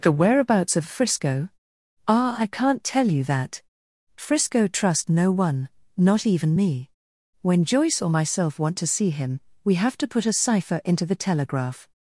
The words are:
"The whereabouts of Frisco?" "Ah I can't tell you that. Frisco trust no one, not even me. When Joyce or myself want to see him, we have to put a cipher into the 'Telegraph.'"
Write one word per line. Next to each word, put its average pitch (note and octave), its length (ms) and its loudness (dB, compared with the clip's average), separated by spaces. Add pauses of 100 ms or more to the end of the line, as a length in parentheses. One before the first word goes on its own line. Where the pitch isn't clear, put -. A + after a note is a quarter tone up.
"The E3+ 100 4
whereabouts G3+ 640 2
of E3 100 -2
Frisco?" D3+ 640 -4 (580)
"Ah A#3+ 320 2
I A3+ 80 0
can't C4 360 -2
tell B3+ 280 0
you C#3 140 0
that. C3+ 360 -4 (540)
Frisco B3+ 520 0
trust F3+ 420 0
no F3 220 2
one, D#3+ 380 -2 (260)
not G3 300 4
even E3 320 2
me. D#3+ 340 0 (520)
When F3+ 240 2
Joyce D4+ 360 0
or F3+ 80 -2
myself D#3+ 500 0
want D#3+ 180 -2
to E3 100 -4
see G3+ 220 0
him, C3+ 320 -4 (240)
we G3 100 4
have A3 220 0
to D4 100 -4
put A3+ 180 -2
a A3+ 60 2
cipher G3+ 540 0
into F3 200 0
the F3 120 -2
'Telegraph.'" C3+ 720 -4 (200)